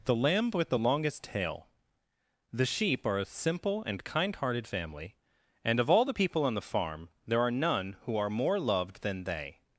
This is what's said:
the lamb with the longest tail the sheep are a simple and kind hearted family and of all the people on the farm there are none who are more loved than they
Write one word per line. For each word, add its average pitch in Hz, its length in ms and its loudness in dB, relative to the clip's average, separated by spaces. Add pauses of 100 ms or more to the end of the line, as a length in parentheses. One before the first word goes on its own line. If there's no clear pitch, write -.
the 123 100 4
lamb 175 340 2
with 175 200 0
the 123 100 2
longest 139 460 2
tail 87 420 -4 (880)
the 120 100 2
sheep 156 420 0
are 101 120 2
a 98 80 0
simple 196 580 -2
and 98 180 -4
kind 190 320 -2
hearted 120 320 -2
family 82 520 -8 (480)
and 117 160 4
of 123 100 2
all 170 160 6
the 269 80 -4
people 180 320 0
on 127 100 2
the 107 80 0
farm 82 460 -4 (180)
there 113 140 2
are 120 120 2
none 120 500 -2
who 113 160 -2
are 104 120 0
more 139 300 0
loved 95 440 0
than 95 200 -4
they 80 380 -6 (180)